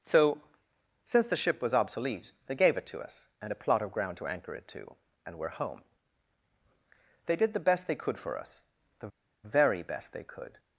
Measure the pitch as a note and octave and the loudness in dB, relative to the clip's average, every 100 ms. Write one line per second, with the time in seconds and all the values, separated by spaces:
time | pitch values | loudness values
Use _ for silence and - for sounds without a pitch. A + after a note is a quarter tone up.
0 | - D#3+ D3+ D3 _ _ _ _ _ _ | 6 6 6 2 _ _ _ _ _ _
1 | - A#3+ A#3 E3+ - - A#2+ A#2+ G#2 - | 0 2 2 0 0 0 2 2 2 -2
2 | C3 G2 - _ - C#3 F#3 G#2 - - | -4 -6 -10 _ -10 4 4 4 -6 -10
3 | - - - _ G#2+ G#2 - A2+ G#2 G#2+ | -10 -14 -18 _ -8 -4 2 2 2 -2
4 | F#2+ F2 D2 F2 - C#2 - - G1+ - | -4 -4 -6 -6 -8 -12 -12 -14 -14 -18
5 | _ _ E2+ E2+ D#2+ - B2 G#1+ _ _ | _ _ -14 -8 -8 -6 -8 -8 _ _
6 | _ _ _ _ _ _ _ _ _ _ | _ _ _ _ _ _ _ _ _ _
7 | _ _ - E3+ G#3+ G#3 E3+ F3+ - D3+ | _ _ -2 2 2 4 2 2 0 -2
8 | - A2+ - G1+ - - _ _ _ _ | -2 -4 -4 -6 -8 -16 _ _ _ _
9 | G#2+ _ _ _ G#2+ C#3+ C#3+ F#2 E2+ D2 | -14 _ _ _ 0 6 6 4 -2 -8
10 | - - - - B1 - _ | -8 -12 -12 -12 -14 -16 _